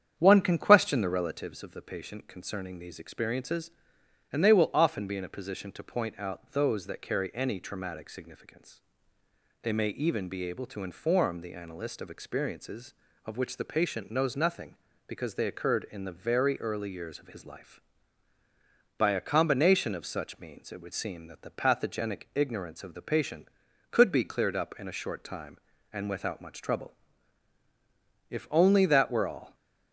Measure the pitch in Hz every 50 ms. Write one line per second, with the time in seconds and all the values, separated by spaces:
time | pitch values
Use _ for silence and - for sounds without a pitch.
0 | _ _ _ _ 160 190 202 202 196 - 175 160 - - 202 180 - - 147 123
1 | 101 90 90 90 87 82 78 - - 85 80 - - 90 - 92 - - 95 85
2 | 82 - 107 110 - - - 90 85 - - 101 92 92 92 87 87 87 85 -
3 | 80 - - - 117 110 120 131 127 - 170 170 160 - _ _ _ _ _ _
4 | _ _ _ _ _ _ - 143 175 214 220 190 160 - - 147 165 151 - 113
5 | 104 95 101 98 95 90 - - 92 95 95 - - 101 - - 101 - - 123
6 | 113 110 - - 101 98 95 - - _ - 139 147 135 113 104 90 98 95 -
7 | - - 113 98 95 95 - 113 131 131 107 92 - - 101 95 92 90 85 78
8 | 76 - - - 85 85 80 - - - - - - - - _ _ _ _ _
9 | _ _ _ _ _ _ _ _ _ _ _ _ - 117 110 110 107 107 - -
10 | 147 165 135 104 95 90 92 92 90 87 87 127 131 - - 107 95 90 - -
11 | - 156 180 190 147 92 87 87 87 87 92 87 85 82 82 82 107 117 - -
12 | - 85 85 - - - - 135 147 120 85 - - - 101 117 123 - _ _
13 | _ _ _ _ _ - 107 120 131 - - - 117 - - 160 175 - - 117
14 | 101 - 110 127 135 127 - 135 156 170 - - 82 76 80 _ _ _ _ _
15 | _ - 113 - 127 113 - - 117 104 - - - 139 123 110 - - - 101
16 | 98 95 87 85 - 117 120 123 135 139 139 - - 113 107 104 101 101 92 90
17 | 85 82 78 - - - - - - 73 71 - - - - - _ _ _ _
18 | _ _ _ _ _ _ _ _ _ _ _ _ _ _ _ _ _ _ _ _
19 | 107 104 101 92 - - - 151 165 156 139 123 151 185 190 - - 117 98 85
20 | - - - 101 82 - - - 90 80 73 - - - 107 92 85 87 - -
21 | - 107 90 82 82 82 80 _ - - _ - - 131 123 - - 104 - -
22 | 117 110 101 - - _ _ 143 147 135 117 101 90 85 80 - - 90 80 90
23 | - - 151 160 143 - - 78 - - _ _ _ _ _ _ _ _ - -
24 | 240 190 165 135 110 - - - 113 101 90 95 87 - - - 104 95 90 -
25 | - 104 87 82 _ - 98 85 76 73 80 - _ _ _ _ _ _ - 104
26 | 101 101 98 90 - 95 82 - - 78 - - - - 123 - - - _ _
27 | _ _ _ _ _ _ _ _ _ _ _ _ _ _ _ _ _ _ _ _
28 | _ _ _ _ _ _ 123 117 - - 147 160 180 190 202 196 190 160 147 139
29 | 135 - 123 113 98 85 76 67 - - - _ _ _ _ _ _ _